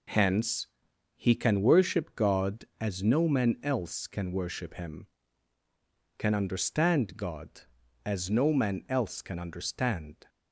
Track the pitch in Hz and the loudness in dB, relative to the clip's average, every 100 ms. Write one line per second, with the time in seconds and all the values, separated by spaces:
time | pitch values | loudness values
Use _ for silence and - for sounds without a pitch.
0 | - 110 95 98 - - - _ _ _ | 0 2 4 2 -2 -6 -10 _ _ _
1 | _ _ - 117 120 101 107 170 180 - | _ _ 2 4 4 4 6 6 4 -2
2 | 175 - 104 95 98 107 - _ 110 92 | -4 0 2 2 0 -6 -16 _ -6 0
3 | 101 147 170 135 120 - 143 123 87 - | 2 4 2 2 2 0 -2 -2 -4 -10
4 | - - 92 92 87 - 85 - 85 78 | -8 -4 -2 -2 -2 -6 -8 -8 -8 -10
5 | - _ _ _ _ _ _ _ _ _ | -14 _ _ _ _ _ _ _ _ _
6 | _ - 107 104 95 95 - - 170 165 | _ -4 0 0 0 -2 -4 0 2 2
7 | 107 - 95 78 78 - - _ _ _ | 0 -4 -8 -6 -12 -18 -20 _ _ _
8 | 107 98 87 110 147 147 104 95 - 131 | -4 -4 0 2 2 2 0 -2 -2 -2
9 | 107 - - 87 87 85 - - 123 92 | -2 -8 -8 -8 -6 -8 -10 -4 -2 -2
10 | 76 76 - _ _ | -8 -16 -20 _ _